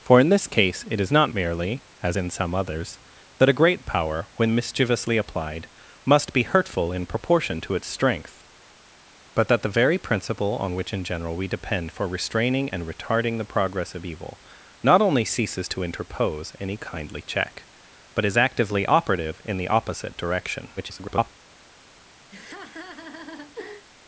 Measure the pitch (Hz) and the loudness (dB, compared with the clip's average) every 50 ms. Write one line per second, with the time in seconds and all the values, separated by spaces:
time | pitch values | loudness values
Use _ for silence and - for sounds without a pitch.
0 | - - 127 123 135 165 196 196 - - - 117 98 90 90 - - - 123 101 | 8 8 8 8 10 6 4 2 2 0 2 4 4 4 2 -4 -8 -6 -2 -2
1 | 98 92 143 151 151 - - 101 90 85 85 85 87 92 120 131 - - - - | 0 4 4 4 4 4 0 -2 -2 -2 -2 -2 -2 -4 -4 -6 -10 -18 -14 -4
2 | - 90 87 98 90 87 - - 92 87 87 95 95 - 78 80 85 - - - | -2 -2 0 0 -2 -4 -2 -2 -2 0 0 -2 -2 -2 -4 -6 -8 -10 -14 -18
3 | - - - - - - - - 131 131 131 131 156 175 180 - - - - 92 | -20 -20 -20 -20 -20 -20 2 4 4 4 6 6 4 4 4 0 -4 -2 0 0
4 | 80 80 78 80 - - - - 117 113 113 120 - - - - 131 117 120 - | 0 0 -2 -4 -6 -8 -2 0 2 2 2 0 0 -2 0 0 2 2 2 0
5 | - 117 117 110 104 - - 85 78 78 78 82 - - - - - - - - | 2 0 0 0 0 -2 -4 -6 -6 -4 -8 -8 -10 -12 -20 -20 -20 -20 -20 -6
6 | - 131 143 147 - - - 131 117 - - 185 180 - - 95 85 85 90 90 | 4 4 4 4 4 0 0 -2 0 4 2 2 2 2 -2 -2 -2 0 -2 -4
7 | 90 - - 113 - - 175 165 - - 80 80 - - 101 87 - - - - | -4 -4 -6 -6 0 2 2 2 2 -2 -4 -6 -2 -2 -4 -4 -4 -6 -4 0
8 | 139 131 107 85 - - - - - - - - - - - - - - - - | 0 0 0 0 -6 -14 -20 -20 -20 -20 -20 -20 -20 -20 -20 -20 -20 -20 -20 -20
9 | - - - - - - - - 110 - 120 113 - 107 98 117 120 139 175 185 | -20 -20 -20 -20 -20 -2 0 0 4 4 2 2 2 0 2 4 4 4 2 0
10 | - - 110 98 - - 110 - 104 101 110 127 107 92 90 92 90 - - 98 | 0 -2 -2 -2 0 -4 -4 -2 -2 -2 0 -2 -2 -2 -2 -4 -4 -4 -4 -6
11 | 90 - 92 82 85 82 82 87 95 92 92 85 - - 110 92 85 80 - - | -4 -4 -4 -4 -4 -4 -4 -4 -4 -4 -4 -6 -4 -4 -2 -2 -2 -6 -6 -6
12 | 107 90 90 90 - - - 110 117 127 127 135 139 - - 87 85 80 82 - | -4 -4 -4 -6 -6 -2 0 0 0 2 0 -2 -2 -4 -4 -6 -6 -8 -10 -10
13 | - - 113 113 117 117 113 113 107 - - 107 98 95 90 95 87 - - 87 | -4 0 0 0 0 0 -2 -4 -6 -2 0 0 0 0 0 -4 -6 -4 -8 -10
14 | 90 92 80 80 82 - - - - - - - - - - - - 127 160 196 | -8 -8 -10 -10 -10 -12 -12 -14 -20 -20 -20 -20 -20 -20 -16 0 6 6 6 8
15 | 220 196 151 123 110 - - - 110 95 - 98 90 - - 98 90 85 85 - | 6 4 4 2 2 0 0 -2 -2 -2 -2 -6 -6 -4 -4 -4 -4 -4 -4 -8
16 | 92 - - - 120 98 78 76 76 - - - 98 95 101 110 - - - 82 | -8 -10 -2 -2 0 0 0 -4 -8 -12 -10 -8 -6 -6 -6 -6 -8 -10 -8 -8
17 | 76 73 73 73 - - - 98 92 - - - - - - - - - - - | -8 -8 -10 -12 -12 -4 -2 -2 -2 -2 -6 -18 -20 -20 -20 -20 -20 -20 -20 -20
18 | - - - - 104 104 95 120 123 131 - - 113 95 101 98 101 - 143 165 | -20 -4 -2 0 0 2 4 4 4 4 2 0 0 2 0 -2 2 4 4 4
19 | - - 98 85 82 78 80 - - - 101 92 90 - 104 113 - - - - | 4 2 0 0 0 -4 -6 -8 -6 -6 -4 -4 -2 2 0 0 0 0 -8 -6
20 | - 98 - - 87 85 90 92 - - - - - - - 98 - - - - | -8 -10 -8 -6 -4 -2 -2 -2 -4 -6 -8 -8 -10 -10 -12 -12 -12 -10 -14 -12
21 | 87 - - 101 117 - - - - - - - - - - - - - - - | -12 -2 0 0 0 0 -6 -20 -20 -20 -20 -20 -20 -20 -20 -20 -20 -20 -20 -20
22 | - - - - - - - - - - - 403 359 233 - 330 349 370 330 262 | -20 -20 -20 -20 -20 -20 -20 -20 -18 -16 -16 -16 -16 -16 -16 -16 -16 -14 -16 -16
23 | 330 320 277 320 311 311 330 294 294 - - 480 381 415 415 415 - - - - | -16 -16 -16 -14 -14 -14 -14 -14 -16 -14 -14 -14 -12 -12 -14 -18 -20 -20 -20 -20
24 | - | -20